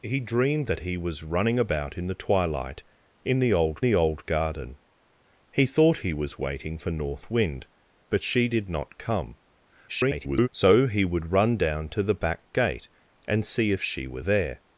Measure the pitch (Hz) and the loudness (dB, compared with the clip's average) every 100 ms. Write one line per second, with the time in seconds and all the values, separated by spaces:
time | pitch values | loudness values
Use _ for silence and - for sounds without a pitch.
0 | 107 135 113 117 135 151 131 82 90 90 | -4 -4 0 0 2 0 -2 -4 -2 -4
1 | 85 76 78 85 110 123 104 78 71 - | -4 -6 -2 0 2 2 0 0 -2 -6
2 | 90 92 - 98 85 71 65 - - _ | -6 -6 2 2 2 -2 -6 -10 -18 _
3 | _ _ - 131 127 92 80 76 123 98 | _ _ -2 2 4 4 2 2 2 4
4 | 80 78 - 78 80 73 64 65 _ _ | 2 0 -2 -2 -2 -4 -10 -14 _ _
5 | _ _ _ _ _ - 131 - 160 160 | _ _ _ _ _ 0 2 4 4 4
6 | 95 73 73 - 69 71 80 80 92 80 | -2 -2 -4 -4 -6 -6 -8 -6 -4 -4
7 | 71 71 - 117 92 67 - _ _ _ | -4 -6 -4 0 0 -2 -12 _ _ _
8 | _ 101 - 127 120 117 98 80 - - | _ -2 0 0 2 -2 -2 -6 -6 -8
9 | - 107 62 60 _ _ _ _ - - | -2 -2 -4 -12 _ _ _ _ -12 -2
10 | 131 - - 69 123 - 95 107 135 104 | -2 -2 -2 0 0 4 6 6 4 0
11 | 92 85 80 95 110 113 82 78 78 - | 0 0 0 2 2 2 0 -2 -4 -2
12 | 101 98 82 85 _ - 117 60 - _ | -2 0 -2 -4 _ -2 -2 -4 -12 _
13 | _ _ - 110 - - 110 95 - - | _ _ -2 0 2 2 2 0 -2 -6
14 | 65 64 82 101 76 62 _ | -8 -6 0 0 0 -6 _